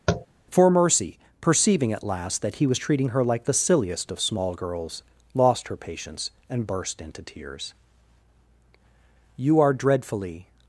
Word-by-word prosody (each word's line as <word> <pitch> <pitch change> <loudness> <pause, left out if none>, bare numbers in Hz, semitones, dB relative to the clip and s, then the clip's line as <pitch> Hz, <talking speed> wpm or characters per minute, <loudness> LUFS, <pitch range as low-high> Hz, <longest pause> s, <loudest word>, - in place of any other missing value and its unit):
For 180 0 +6
Mercy, 175 -2 +3 0.2
perceiving 165 - +4
at 100 - -9
last 95 -2 -4
that 105 - -5
he 150 - +1
was 125 -3 +1
treating 135 -3 0
her 130 +1 +1
like 120 -1 -2
the 140 - 0
silliest 135 - +1
of - - -10
small 90 -1 -2
girls, 85 -2 -8 0.3
lost 125 -2 +3
her - - -9
patience, - - -9 0.2
and 120 -3 -4
burst 95 -5 -6
into - - -15
tears. - - -13 1.6
"You 155 +5 +3
are 140 -2 +6
dreadfully 110 -9 -2
125 Hz, 145 wpm, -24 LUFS, 95-140 Hz, 1.6 s, For